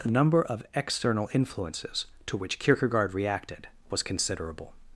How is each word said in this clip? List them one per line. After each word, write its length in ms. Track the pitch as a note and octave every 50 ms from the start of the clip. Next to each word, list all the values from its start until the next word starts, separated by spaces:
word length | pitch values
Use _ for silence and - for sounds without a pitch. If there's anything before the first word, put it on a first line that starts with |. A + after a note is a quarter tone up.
The 80 | - A#2
number 320 | A2+ B2+ D3 D#3 D#3+ E3
of 220 | E3+ - A#2+ G#2+ - - -
external 560 | D3 C#3 - - - - B2+ A2 G#2+ G#2 G#2
influences 760 | - C3+ C3 - - - F#2 D#2+ - - - - - - - - - - -
to 100 | - -
which 220 | G2+ F#2+ F#2 -
Kierkegaard 560 | - - - C#3 - C3+ A#2 A#2 A2 G2+ F#2+ F#2
reacted 540 | G2 G2+ G2+ G2+ F#2+ - - D2+ - - - - - - -
was 100 | G2+ F#2
considerable. 720 | - - F#2+ - - - G2 E2+ E2 D#2+ D#2+ - - - - - - - -